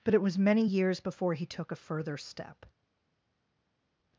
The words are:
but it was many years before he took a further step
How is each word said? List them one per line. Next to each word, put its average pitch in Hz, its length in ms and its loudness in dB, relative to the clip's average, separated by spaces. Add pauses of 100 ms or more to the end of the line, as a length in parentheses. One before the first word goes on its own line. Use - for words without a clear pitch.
but 214 120 2
it 196 60 6
was 190 160 0
many 214 280 4
years 185 380 2
before 180 320 -4
he 151 120 -6
took - 260 -10
a 156 40 -6
further 156 400 -8
step - 500 -16 (1500)